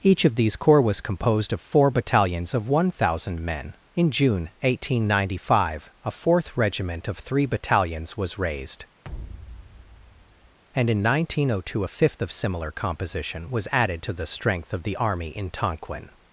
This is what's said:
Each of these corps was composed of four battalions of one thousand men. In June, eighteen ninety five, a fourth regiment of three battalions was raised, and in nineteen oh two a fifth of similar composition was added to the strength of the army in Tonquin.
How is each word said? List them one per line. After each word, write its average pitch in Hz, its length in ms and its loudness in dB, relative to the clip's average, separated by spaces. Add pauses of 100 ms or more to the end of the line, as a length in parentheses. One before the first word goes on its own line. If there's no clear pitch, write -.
Each 190 220 6
of 123 100 6
these 110 200 4
corps 151 260 6
was 110 180 2
composed 107 540 0
of 98 80 -4
four 139 300 4
battalions 98 640 2
of 110 120 -2
one 156 220 2
thousand 85 500 -2
men. 82 360 -6 (200)
In 170 140 4
June, 113 400 2 (140)
eighteen 127 420 0
ninety 101 460 0
five, 85 400 0 (120)
a 110 60 -4
fourth - 480 0
regiment 95 500 -2
of 92 120 -6
three 139 260 0
battalions 92 720 0
was 95 220 -4
raised, 73 460 -4 (1900)
and 117 160 2
in 104 120 2
nineteen 139 500 0
oh 98 80 0
two 101 240 -4
a 87 60 -4
fifth - 320 0
of 92 100 -4
similar 85 400 -2
composition 82 800 -6
was 113 220 -2
added 98 320 0
to 98 100 -6
the 85 140 -6
strength 92 440 -2
of 87 120 -4
the 101 140 -4
army 87 380 -2
in 98 140 -6
Tonquin. - 600 -6 (220)